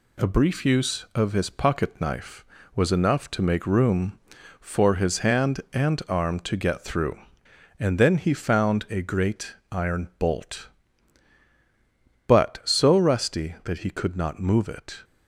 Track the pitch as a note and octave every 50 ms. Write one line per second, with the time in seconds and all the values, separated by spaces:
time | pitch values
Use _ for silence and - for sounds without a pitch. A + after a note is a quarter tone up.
0 | _ _ _ - A#2 G2 F#2+ A#2+ C#3 F3+ F3+ - - C#3 C3 B2+ B2+ - - -
1 | - _ _ A#2+ A2 G2+ G#2 G2+ F2+ - - - - C#3 C#3 - - - - -
2 | E2+ D2+ C2 B1+ - - - - - _ - - - _ _ - F2+ F2 F#2+ F2+
3 | F2+ G2+ C3+ D3 - - - - G2 F2 F2 E2+ - F#2 F#2+ A2+ C3 A#2+ F#2+ F2+
4 | F#2 G2 - _ _ _ - - - - - _ - - - - G#2 G2+ F#2+ F#2
5 | G2 F2+ - - - A2 A#2 B2+ C3+ C3+ C3+ - - _ - B2 C#3 D3+ D#3 C#3+
6 | - - F#2 F2 E2+ E2+ F2 F2 - - - F#2+ F#2+ F2+ - - - - - E2+
7 | D#2 C2 - - - _ _ _ _ _ - - - _ _ _ - F#2+ F#2 F2+
8 | A2+ D#3 F#3+ D3+ - F3 C#3+ - - - A2+ G#2+ G#2+ G#2+ G#2 G#2+ - - A2 F#2+
9 | F2+ - G#2 F#2+ F#2 G2 G#2+ - - - - _ _ _ F#2+ F#2 F2 F2 F2 F2
10 | E2+ E2+ _ _ F2 E2 D#2 - - _ - - - - _ _ _ _ _ _
11 | _ _ _ _ _ _ _ _ _ _ _ _ _ _ _ _ _ _ _ _
12 | _ _ _ _ _ - B2 G#2+ - - - - - - - - - C3+ E3+ G3
13 | F#3 D#3+ C3 A#2 - - - E2+ D#2+ D#2+ E2+ - _ - F2 - - F#2+ - -
14 | - F#2+ F2+ F2+ E2+ D#2 - - F#2+ F#2 G#2 A#2 G#2+ - - - _ - - -
15 | - _ _ _ _